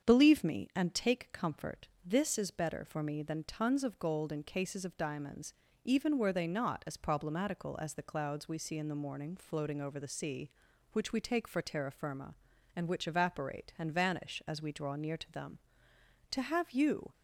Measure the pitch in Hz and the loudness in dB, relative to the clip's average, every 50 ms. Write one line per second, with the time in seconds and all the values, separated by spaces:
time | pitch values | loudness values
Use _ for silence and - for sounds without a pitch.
0 | _ - 233 254 285 302 302 - - 160 135 101 92 - _ 185 180 170 - - | _ 8 10 12 12 12 10 10 6 -2 0 -2 -6 -4 _ 0 0 2 0 2
1 | - 240 247 - - _ - - - 165 143 - - - - - - - _ _ | 2 2 2 2 -2 _ -8 -2 -2 -2 -2 -4 -8 -8 -8 -10 -16 -20 _ _
2 | - 175 196 269 311 - - 226 202 170 - - 170 160 147 - - - - 160 | -4 2 4 4 4 4 0 -2 -2 -4 -2 -2 -2 -2 -2 -4 -8 -6 -4 -4
3 | 151 151 147 151 147 151 156 160 156 - - - 220 240 269 277 269 247 185 _ | -2 -2 -4 -4 -4 -4 -4 -6 -6 -8 -2 0 2 2 4 2 2 -2 -2 _
4 | - 165 156 151 156 147 151 147 151 - - 185 185 - - 196 185 180 - - | -2 0 0 0 -2 -2 -4 -6 -8 -4 -2 -2 -2 -2 -4 -6 -8 -8 -4 -4
5 | 165 151 147 147 143 143 - - 151 - - _ _ _ _ _ _ 233 254 277 | -4 -4 -2 -6 -8 -8 -10 -12 -12 -14 -16 _ _ _ _ _ _ 2 2 4
6 | - 311 302 262 220 196 185 180 170 165 175 220 247 180 117 - - - - - | 4 2 2 4 4 2 2 2 0 0 0 0 0 0 -2 -4 -6 -10 -10 -6
7 | - - 151 143 151 151 151 170 196 202 180 _ - 147 131 - 156 151 - - | -2 0 0 0 0 -2 -2 -2 -2 -2 -4 _ -6 -8 -6 -6 -6 -6 -6 -10
8 | 139 - - 156 147 143 147 151 - - 165 160 - - 160 156 151 151 147 147 | -12 -6 -4 -4 -2 -2 -4 -6 -6 -6 -6 -6 -4 -6 -4 -4 -4 -4 -4 -4
9 | 147 139 139 139 143 151 185 - - - - 156 151 147 147 143 143 139 147 147 | -4 -6 -6 -6 -8 -8 -10 -12 -10 -4 -2 -2 -2 -2 -2 -4 -4 -4 -6 -6
10 | 143 135 - - - 151 131 131 147 - _ _ _ _ _ _ _ _ - 220 | -8 -8 -6 -6 -4 -4 -4 -6 -8 -10 _ _ _ _ _ _ _ _ -2 -2
11 | 208 - - 220 - - 247 233 - - - 175 - - - 151 139 139 - - | -2 0 -2 -2 0 0 -2 -2 -2 -2 -4 -4 -4 -2 -4 -4 -4 -4 -6 -6
12 | - 147 135 135 139 156 156 - - _ _ _ _ _ _ 175 170 165 180 - | -6 -6 -6 -6 -10 -12 -14 -18 -20 _ _ _ _ _ _ -4 -2 0 -2 -2
13 | - 170 156 175 180 180 - - 139 135 - - - - - - 165 160 147 180 | -2 0 2 2 2 2 0 -4 -6 -6 -6 -10 -12 -14 -10 -6 -6 -2 0 2
14 | 180 185 180 - - - - - - - 156 151 156 151 147 - 147 139 139 147 | 2 2 0 -2 -6 -8 -10 -10 -6 -6 -6 -4 -6 -6 -6 -4 -6 -4 -4 -4
15 | 151 156 165 160 - - - 143 143 147 147 - _ _ _ _ _ _ - - | -4 -4 -4 -6 -8 -10 -10 -10 -10 -10 -12 -16 _ _ _ _ _ _ -20 -20
16 | - _ _ _ _ _ - 269 247 254 311 349 339 - - 254 294 302 220 - | -20 _ _ _ _ _ -4 -4 -2 0 0 0 0 0 2 2 4 4 2 0
17 | - - - _ | -4 -10 -14 _